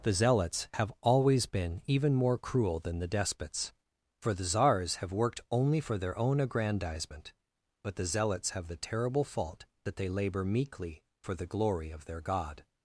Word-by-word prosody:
The 110 Hz, -, +3 dB
zealots 110 Hz, -5 st, +3 dB
have -, -, -1 dB
always 130 Hz, 0 st, +6 dB
been 90 Hz, -1 st, -4 dB
even 140 Hz, +1 st, +3 dB
more 125 Hz, -1 st, +4 dB
cruel 100 Hz, -10 st, 0 dB
than 85 Hz, 0 st, -5 dB
the 90 Hz, -, -3 dB
despots, 100 Hz, -1 st, -2 dB, 0.5 s
for 110 Hz, -, +1 dB
the 95 Hz, 0 st, -5 dB
czars 90 Hz, -, +4 dB
have 95 Hz, -, -7 dB
worked 115 Hz, +4 st, 0 dB
only 140 Hz, +6 st, +3 dB
for 115 Hz, -7 st, -2 dB
their 90 Hz, -1 st, -4 dB
own 130 Hz, +5 st, +2 dB
aggrandizement, 100 Hz, -, -2 dB, 0.5 s
but -, -, -7 dB
the -, -, -3 dB
zealots 100 Hz, +2 st, +1 dB
have 90 Hz, -3 st, -7 dB
the 85 Hz, -, -8 dB
terrible 125 Hz, -, 0 dB
fault -, -, -6 dB, 0.2 s
that -, -, -6 dB
they 95 Hz, -1 st, -3 dB
labor 100 Hz, 0 st, -1 dB
meekly 95 Hz, -, -3 dB, 0.2 s
for -, -, -5 dB
the -, -, -7 dB
glory 100 Hz, -7 st, -1 dB
of 75 Hz, -1 st, -14 dB
their 80 Hz, +1 st, -9 dB
God. 85 Hz, -4 st, -4 dB
100 Hz, 180 wpm, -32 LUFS, 90-120 Hz, 0.5 s, always